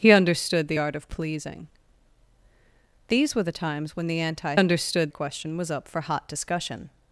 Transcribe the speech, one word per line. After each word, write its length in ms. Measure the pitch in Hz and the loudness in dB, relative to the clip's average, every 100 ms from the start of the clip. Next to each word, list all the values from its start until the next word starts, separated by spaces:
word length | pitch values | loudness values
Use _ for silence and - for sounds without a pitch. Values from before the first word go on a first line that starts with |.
He 100 | 226 | 10
understood 560 | 208 175 170 - 170 151 | 8 6 2 0 0 0
the 120 | 156 | -2
art 180 | 147 | -2
of 140 | 147 - | -4 -10
pleasing. 580 | - 160 156 - - 160 _ _ _ _ _ _ _ _ _ _ _ _ _ _ | -6 -6 -6 -8 -12 -18 _ _ _ _ _ _ _ _ _ _ _ _ _ _
These 260 | 233 294 | 2 2
were 80 | 233 | 0
the 80 | 170 | -2
times 460 | - 165 147 156 - | -2 -4 -4 -6 -4
when 100 | 170 | -4
the 140 | 165 | -2
anti 340 | 160 160 160 | -2 -2 -2
understood 560 | 147 185 170 - 175 156 | 2 2 2 0 -2 -2
question 480 | - 143 - 156 165 | -4 -8 -8 -8 -6
was 140 | 165 | -6
up 160 | 143 - | -6 -6
for 140 | 165 | -8
hot 260 | 156 147 - | -4 -6 -6
discussion. 640 | 147 - 175 - 113 151 _ _ | -10 -4 -4 -4 -10 -14 _ _